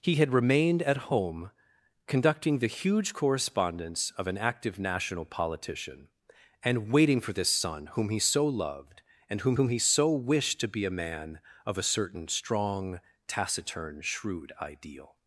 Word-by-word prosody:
He 175 - +2
had 150 -4 +4
remained 145 +7 +5
at 140 -4 +2
home 90 -8 -3 0.6
conducting 155 +2 +3
the 120 -3 +1
huge 195 - 0
correspondence 90 - 0
of 100 - -5
an 95 +1 -3
active 115 -2 -3
National 90 -3 -3
politician 80 -1 -7 0.5
and 120 -3 0
waiting 145 -3 +6
for - - -6
this - - +2
son 75 -2 0
whom 110 -2 -1
he 110 0 -1
so 145 +7 +5
loved 70 - -5 0.3
and 105 0 -4
whom 130 -1 +2
whom 135 -1 +3
he 120 0 0
so 150 +7 +5
wished 145 0 +1
to 120 - 0
be 100 0 -4
a 95 - -1
man 80 -3 -7 0.3
of - - -4
a - - -2
certain 80 -2 -1
strong, 100 -4 -2 0.3
taciturn, 80 -2 -4
shrewd 90 -1 -5
ideal. - - -13
110 Hz, 155 wpm, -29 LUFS, 90-140 Hz, 0.6 s, waiting